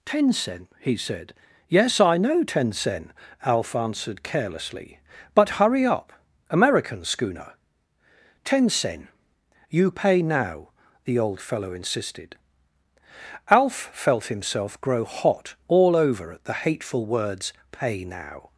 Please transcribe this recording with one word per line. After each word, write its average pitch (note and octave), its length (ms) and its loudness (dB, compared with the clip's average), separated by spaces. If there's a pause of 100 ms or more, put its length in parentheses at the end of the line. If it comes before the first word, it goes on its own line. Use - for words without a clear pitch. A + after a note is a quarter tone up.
"Ten C#4+ 280 2
sen," F2+ 340 -6 (120)
he B2 180 -2
said. F2 360 -8 (360)
"Yes, A3 300 4
I E3+ 180 6
know, D4 260 2
ten B2 300 0
sen," F2 400 -6 (300)
Alf A#2 320 0
answered A2+ 480 -6
carelessly. - 760 -6 (360)
"But G#3 260 4
hurry B3+ 240 4
up. - 260 -2 (380)
American E3+ 560 2
schooner." - 480 -6 (880)
"Ten C4 260 2
sen. E2 400 -4 (600)
You F3 220 2
pay F#3 300 2
now," B2+ 500 -2 (340)
the A#2+ 140 0
old G#2 200 -2
fellow G2+ 320 -6
insisted. F2+ 640 -10 (1120)
Alf B3+ 420 4
felt - 360 0
himself G#2 540 -6
grow B2 240 0
hot - 520 -2 (100)
all F3 300 6
over G#2+ 360 0
at - 120 -20
the A#2+ 80 -10
hateful C#3+ 520 -4
words G#2 480 -4 (180)
"pay G#2 340 -6
now." D#2 400 -14 (120)